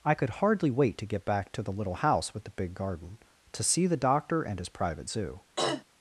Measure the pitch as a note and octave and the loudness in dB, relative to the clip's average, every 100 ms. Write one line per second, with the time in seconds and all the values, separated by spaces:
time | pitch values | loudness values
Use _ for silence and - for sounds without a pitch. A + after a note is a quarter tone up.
0 | D3+ D3+ B2+ - G3+ G#3+ D#3 B2 C3 - | 2 2 0 2 2 4 4 4 2 2
1 | G#2 G#2 - G2+ G2 - G2 F#2+ G2 F2+ | -4 -4 0 0 0 -6 -6 -4 -4 0
2 | D3+ G#2 - G#2 G2+ - F#2 F2+ G2 E2+ | 2 2 0 -10 -10 -6 -6 -4 -6 -6
3 | E2+ G#2+ - _ _ - - - F3+ D#3 | -10 -16 -20 _ _ -2 0 2 2 2
4 | B2+ C#3+ - E3 - G2+ F2 - F2+ D#2 | 4 2 2 -2 -2 -4 -6 -2 -2 -2
5 | - A#2 E2 D#2 _ - - C4+ _ _ | -6 -4 -4 -8 _ -2 -2 -2 _ _